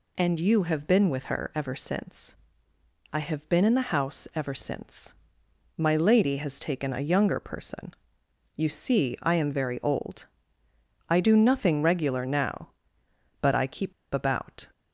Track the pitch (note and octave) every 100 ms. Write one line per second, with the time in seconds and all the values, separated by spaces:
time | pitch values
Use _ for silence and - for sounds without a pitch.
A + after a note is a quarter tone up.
0 | _ - F3 E3 F3+ A3+ E3+ D3+ C#3+ F#3
1 | G3 C3 - - - D#3 C#3 B2+ - -
2 | - - - - _ _ _ _ _ _
3 | _ D3+ D3 D3+ _ F3 G#3 B3+ B3 D#3
4 | C#3 - - D#3 D3 C#3 - - - -
5 | - _ _ _ _ _ _ - D#3 D#3
6 | F3 A#3+ C#3 C#3 D3 - - C3 C3+ B2+
7 | D3 F#3 G#3 C#3+ - - - - - -
8 | _ _ _ _ _ - D#3 - - A#3+
9 | C3 - E3 F3 D3 C#3 B2+ B2 - C#3+
10 | - - - _ _ _ _ _ _ _
11 | _ F3 F3+ A3 A3+ C4 F#3 D3 D#3+ F3+
12 | D3 B2+ B2+ D3 B2 - - _ _ _
13 | _ _ _ _ C#3+ B2 C3 - G3 _
14 | _ C3+ C3+ C3 - - - _ _